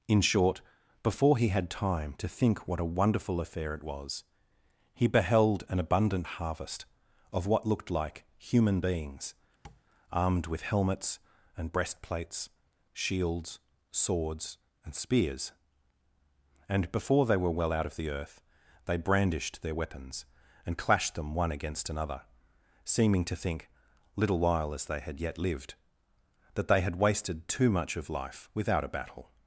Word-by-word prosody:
In 105 -3 +6
short, 95 -1 +5 0.4
before 145 0 +5
he 120 0 +4
had 95 -3 0
time 85 -7 -2
to - - -5
think 115 -6 +2
what 90 -1 -2
a 85 -1 -1
wonderful 95 -1 +2
affair 80 -2 -5
it 75 -1 -9
was, 70 -2 -6 0.7
he 120 - +4
beheld 110 -5 +5
an 95 - 0
abundant 90 +1 +2
harvest 80 -1 -6 0.5
of 95 0 -2
what 110 +2 +3
looked 110 -1 -1
like 80 -4 -3
human 110 -6 +4
beings, 80 -7 -3 0.8
armed 90 -1 +2
with 80 0 -5
helmets 95 -2 0 0.4
and 80 -2 -6
breastplates, 85 0 -3 0.4
shields, 85 -3 -2 0.3
swords 80 -2 -1 0.3
and - - -12
spears; 75 - +1 1.2
and 95 -3 +1
before 140 +1 +4
they 110 - +5
were 90 -2 +2
well 80 0 0
out 80 +2 0
of - - -11
the 80 -2 -4
earth, 70 0 -8 0.4
they 85 - +1
brandished 95 -3 +1
their 80 -2 -3
weapons, 65 -5 -6 0.4
and 85 -1 -4
clashed - - +3
them 75 -2 -6
one 85 -2 +1
against 75 +2 -4
another, 75 -4 -5 0.6
seeming 100 -6 +4
to 90 - -4
think, 85 -3 -5 0.5
little 100 -4 +3
while 80 -3 +2
as - - -5
they - - -3
had 75 0 -10
yet 80 -1 -4
lived, 80 -5 -3 0.8
that - - -2
they 100 -1 +7
had 90 -1 -2
wasted 100 -5 +2
too 125 -3 +4
much 85 -7 0
of - - -6
life - - -7
without - - +1
a - - -5
battle. - - -9
85 Hz, 150 wpm, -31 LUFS, 80-100 Hz, 1.2 s, they